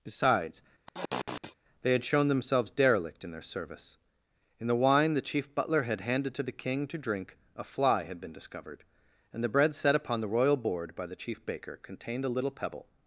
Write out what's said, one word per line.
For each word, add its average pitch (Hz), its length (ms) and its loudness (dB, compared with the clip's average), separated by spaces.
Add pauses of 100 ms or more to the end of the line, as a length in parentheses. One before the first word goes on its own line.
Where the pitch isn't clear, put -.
Besides, 107 580 2 (1200)
they 127 100 2
had 127 120 2
shown 147 240 4
themselves 127 440 2
derelict 110 520 2
in 87 80 -10
their 80 100 -10
service. - 560 -12 (600)
In 113 100 -6
the 120 80 2
wine 139 380 4
the 139 80 2
chief - 320 -4
butler 151 300 0
had 117 180 -2
handed 131 340 -2
to - 80 -4
the 127 100 -4
king 135 360 -4
to 165 100 -8
drink, 104 380 -6 (200)
a 107 80 -8
fly 120 400 0
had 87 160 -10
been 82 120 -10
discovered, 78 520 -14 (480)
and 117 120 -2
the 117 40 0
bread 143 260 4
set 143 200 2
upon 120 280 0
the 107 60 -4
royal 127 280 4
board 90 400 -4
by 92 100 -6
the 87 100 -10
chief - 280 -8
baker 76 340 -8
contained 117 460 -8
a 135 60 0
little 127 200 -2
pebble." 82 380 -8 (180)